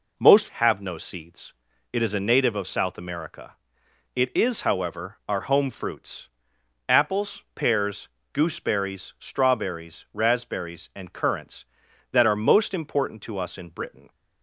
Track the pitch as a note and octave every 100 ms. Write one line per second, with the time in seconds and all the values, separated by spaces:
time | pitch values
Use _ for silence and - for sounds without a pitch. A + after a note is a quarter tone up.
0 | _ _ B2 G#3+ - - A#2 G2+ G2 E2
1 | - F2+ E2 - - _ _ _ _ A#2+
2 | A2+ G2+ G2+ B2+ B2+ G#2 F2+ - F#2+ -
3 | F2+ F2 D#2+ - A#1+ _ _ _ _ _
4 | _ - B2+ F3 A#3+ A#3 A#2+ F#2+ F2+ E2+
5 | F#2 - - G2+ - C#3+ C#3 - G2+ D2+
6 | - - - _ _ _ _ _ - B2+
7 | D3 G3 G3+ - _ - C3 A2 G2+ G2
8 | - _ _ - D#3+ - A#2 G#2 G2 F#2+
9 | - _ - - C3 A#2+ G2 E2+ E2 -
10 | - G#2 A2+ B2 - G2 E2+ E2+ - G2
11 | F#2 - C#3+ F2 D2 - - _ _ _
12 | _ B2 A2+ G#2 A2+ G3 G#3+ F3+ D3 C#3+
13 | B2+ G#2 - G2+ F2+ - F2 E2+ F2 C2
14 | C#2+ _ _ _